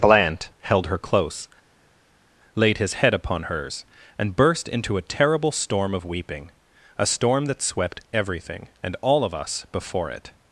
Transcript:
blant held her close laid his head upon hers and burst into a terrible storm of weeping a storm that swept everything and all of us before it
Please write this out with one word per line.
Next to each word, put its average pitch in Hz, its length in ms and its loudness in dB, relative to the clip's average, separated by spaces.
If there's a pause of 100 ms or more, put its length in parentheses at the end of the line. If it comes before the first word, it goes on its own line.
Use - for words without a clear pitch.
blant 101 480 6 (120)
held 95 260 2
her 90 100 -4
close - 500 -2 (1080)
laid 110 240 4
his 98 160 -2
head 104 180 4
upon 85 320 -2
hers 76 400 -8 (340)
and 104 180 -2
burst 156 340 4
into 113 260 -2
a 92 60 0
terrible 156 500 2
storm 98 420 -2
of 87 120 -4
weeping 85 460 -8 (460)
a 101 80 2
storm 127 400 0
that 139 160 -4
swept - 400 -4 (120)
everything 95 560 -4 (140)
and 90 180 -4
all 135 220 2
of 90 100 -4
us - 380 -8
before 87 400 -6
it - 200 -14 (200)